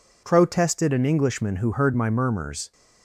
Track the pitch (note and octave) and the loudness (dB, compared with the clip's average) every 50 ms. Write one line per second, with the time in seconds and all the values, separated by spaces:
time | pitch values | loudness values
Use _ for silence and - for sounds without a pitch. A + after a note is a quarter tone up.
0 | _ _ _ _ _ - F3 E3+ F3 E3+ - F3 F3 E3 - - E3 D3+ C#3 B2+ | _ _ _ _ _ 2 4 4 4 4 2 0 0 0 0 -2 0 0 2 2
1 | B2+ C#3 D#3+ D#3 C#3 B2+ - - A2+ G#2 G2 F#2 A2 A#2 G#2 B2+ C#3 C#3 B2 A#2+ | 2 2 2 2 0 -2 -2 -2 -4 -4 -2 -2 -2 -4 -2 0 0 0 0 0
2 | A2+ A2 A2 A#2+ B2+ B2+ A2+ F#2 D2+ C#2+ C#2+ - - - _ _ _ _ _ _ | 0 0 0 0 0 -2 -2 -4 -6 -8 -10 -12 -12 -14 _ _ _ _ _ _